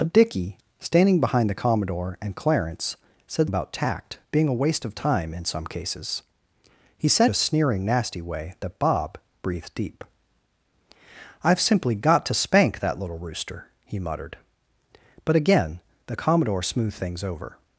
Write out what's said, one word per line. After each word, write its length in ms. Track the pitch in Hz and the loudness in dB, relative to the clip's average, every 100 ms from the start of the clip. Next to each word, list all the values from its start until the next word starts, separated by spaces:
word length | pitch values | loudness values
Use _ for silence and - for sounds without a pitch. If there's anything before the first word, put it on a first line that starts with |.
But 120 | 160 | 4
Dickie, 440 | 214 226 98 90 - _ _ | 4 4 2 -6 -8 _ _
standing 400 | - 170 190 180 | 2 4 6 4
behind 280 | 135 127 107 | 4 2 2
the 140 | 98 | 0
commodore 560 | 123 110 95 87 90 90 | 0 0 0 -4 -6 -6
and 120 | 104 | -8
Clarence, 640 | - 151 143 82 82 - - _ _ _ | -2 0 0 -2 -6 -10 -10 _ _ _
said 240 | - | -2
about 300 | 156 92 - | 0 -2 -4
tact 440 | - 139 - _ - _ | -4 -4 -4 _ -20 _
being 180 | 151 156 | 0 2
a 60 | |
waste 320 | 120 147 156 117 | 2 0 -2 -6
of 80 | |
time 400 | - 151 113 80 | -4 0 0 -2
in 100 | 85 | -6
some 220 | 85 85 78 | -6 -6 -8
cases. 560 | 87 - - - - _ _ _ _ _ _ _ _ | -8 -8 -10 -10 -10 _ _ _ _ _ _ _ _
He 120 | 151 | 0
said 220 | - 165 | 4 4
a 60 | |
sneering 500 | 101 - 156 147 98 | 2 0 2 2 2
nasty 380 | 98 123 113 90 | 2 0 0 -8
way 320 | 85 80 80 - | -8 -8 -8 -8
that 180 | 92 - | -10 -2
Bob 400 | 151 107 80 - _ _ | 0 0 -2 -12 _ _
breathed 320 | 95 87 - | -6 -6 -8
deep. 300 | - 98 - - _ _ _ _ _ _ _ _ _ - - - - | -8 -8 -10 -20 _ _ _ _ _ _ _ _ _ -20 -20 -20 -2
"I've 160 | 160 180 | 2 2
simply 360 | - 214 123 | 4 2 2
got 280 | 104 147 - - | 2 4 4 2
to 80 | |
spank 460 | - - 196 147 - | -4 4 4 4 0
that 180 | 95 73 | -4 -4
little 180 | 92 85 | -6 -8
rooster," 540 | 85 80 - 73 - _ | -10 -10 -10 -12 -16 _
he 140 | _ 104 | _ -6
muttered. 400 | 85 78 76 - _ _ _ _ _ - _ - | -4 -6 -10 -14 _ _ _ _ _ -20 _ -8
But 100 | - | 2
again 440 | 160 151 185 80 87 _ _ | 2 6 4 2 -6 _ _
the 100 | - | -10
commodore 460 | 117 - 170 120 95 | -4 2 2 2 0
smoothed 360 | - 123 110 - | -2 -2 -2 -4
things 260 | 90 87 | -6 -4
over. 340 | 95 80 60 - _ | -6 -6 -10 -16 _